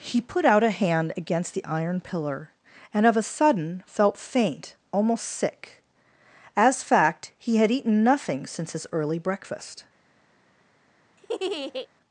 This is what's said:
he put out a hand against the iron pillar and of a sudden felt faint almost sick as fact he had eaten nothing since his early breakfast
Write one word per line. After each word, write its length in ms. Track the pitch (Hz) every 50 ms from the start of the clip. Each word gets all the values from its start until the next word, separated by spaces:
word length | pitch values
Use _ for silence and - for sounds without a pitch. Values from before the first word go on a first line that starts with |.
| -
he 160 | - - 240
put 260 | 240 - - 359 339
out 180 | 262 208 214 226
a 80 | 226
hand 420 | 190 - 214 170 165 160 160 160 -
against 360 | - 165 - 185 170 175 - -
the 100 | 185 -
iron 340 | 147 156 160 165 170 180 180
pillar 520 | - - - 170 151 147 139 139 156 - _ _ _ _ - - - - -
and 120 | 208 214
of 120 | 233 208
a 40 | 226
sudden 640 | 214 - - - 302 302 277 180 151 165 175 185 -
felt 320 | - - - 208 202 202
faint 580 | - - - - 254 226 175 131 160 - - - _ _ _
almost 340 | - 196 214 226 233 220 -
sick 560 | - - - - - - _ - - - _ _ _ _ _ _ _ _ _ _ _ _ - - - _
as 260 | 202 214 254 254 -
fact 500 | - - 254 196 160 156 170 _ - - _
he 200 | _ - 240 226
had 120 | 220 226 208
eaten 320 | 240 277 - 226 214 214
nothing 440 | 220 240 269 - - - 143 135 151
since 260 | - - - 165 -
his 140 | - 156 - - -
early 260 | 165 151 147 165 170
breakfast 640 | 165 185 190 190 - - - - - - - - - _ _ _ _ _ _ _ _ _ _ _ _ _ _ _ _ _ _ _ _ _ _ _ _ _ _ _ _ _ - - 381 370 392 302 269 277 - 269 - _ _ _ _ _